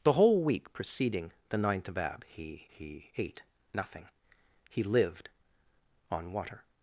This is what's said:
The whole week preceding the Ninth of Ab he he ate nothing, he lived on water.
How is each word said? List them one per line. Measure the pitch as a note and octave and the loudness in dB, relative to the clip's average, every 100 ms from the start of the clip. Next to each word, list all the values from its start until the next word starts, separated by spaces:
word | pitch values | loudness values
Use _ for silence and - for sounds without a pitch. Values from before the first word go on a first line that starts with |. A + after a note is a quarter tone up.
The | D3+ | 6
whole | D3 A3 G#3 | 8 6 6
week | D#3 G#2+ - | 2 0 -4
preceding | - - - B2+ G2+ E2 _ _ | -10 -6 0 0 -2 -8 _ _
the | G#2+ | -2
Ninth | G#2 F#2+ F#2 | 0 -2 -4
of | |
Ab | F2+ D#2 - - | -6 -6 -8 -16
he | - D#2 D#2 - | -14 -12 -12 -18
he | - D#2 D2 - - | -16 -14 -14 -12 -8
ate | G2+ - - _ _ | -8 -10 -20 _ _
nothing, | G#2 F#2+ E2+ F#2 _ _ _ _ _ _ | -8 -8 -14 -20 _ _ _ _ _ _
he | - | -4
lived | G2 A#2+ F2+ E2+ - _ _ _ _ _ _ _ _ | 2 2 2 -2 -20 _ _ _ _ _ _ _ _
on | E2+ E2+ | -6 -4
water. | G2 F2+ A#2 _ _ | -8 -8 -14 _ _